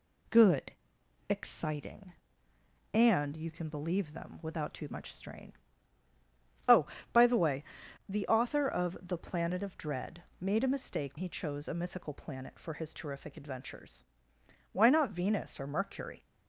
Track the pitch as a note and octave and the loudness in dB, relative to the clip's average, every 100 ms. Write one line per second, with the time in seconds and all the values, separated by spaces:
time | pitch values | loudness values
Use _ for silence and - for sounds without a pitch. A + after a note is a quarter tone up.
0 | _ _ - A3 G#3+ D3+ - - _ _ | _ _ 4 8 8 6 -2 -20 _ _
1 | _ _ - G3+ - - D#3 D3 - - | _ _ -4 -4 -2 -4 -4 -4 -8 -12
2 | F3+ - _ _ _ _ _ _ _ G#3+ | -16 -20 _ _ _ _ _ _ _ 4
3 | A#3+ E3 C#3+ D#3 D#3+ - D#3+ D3 D#3 F#3+ | 6 4 0 -4 -8 -6 -6 -4 0 0
4 | D3+ D3+ - D#3+ D#3+ D#3+ D3 - D3 D3 | -2 -8 -10 -8 -6 -4 -6 -6 -8 -8
5 | - - - - - - _ _ _ _ | -10 -12 -12 -12 -14 -18 _ _ _ _
6 | _ _ _ _ _ _ - A3 D3 - | _ _ _ _ _ _ 6 6 6 -12
7 | - A#3+ A#3+ A#3+ E3 C#3 - - - - | 2 6 6 6 2 0 -8 -18 -18 -20
8 | - G3+ - A3 A#3+ D4 C#4+ - F3+ F3+ | -6 -4 2 2 2 0 0 0 -2 -4
9 | F3 F3 - F3 E3+ F3+ G3 - D#3 C3 | -6 -6 -4 -2 -2 -2 -6 -6 -6 -4
10 | A#2+ E3+ - _ F#3 G#3+ B3+ C4+ - D#3+ | -6 -12 -20 _ -2 0 2 -2 -2 -4
11 | C#3+ - F3+ - D#3+ C#3+ D3+ E3 F3+ - | -4 -6 -6 -4 -4 -4 -4 -4 -4 -6
12 | - C#3+ - C3 C3+ - - D3+ D#3+ - | -8 -8 -8 -8 -10 -10 -10 -6 -8 -6
13 | D3+ C#3 C#3+ D3+ D3 C3 - - - - | -8 -8 -10 -12 -8 -8 -8 -14 -16 -20
14 | _ _ _ _ _ - _ - A#3 D#4 | _ _ _ _ _ -20 _ 4 6 6
15 | C4+ E3+ F#3 G#3 B2 - C#3+ C#3+ G3+ - | 2 0 0 0 -2 -8 -4 -4 -4 -6
16 | B2+ D2 _ _ | -10 -10 _ _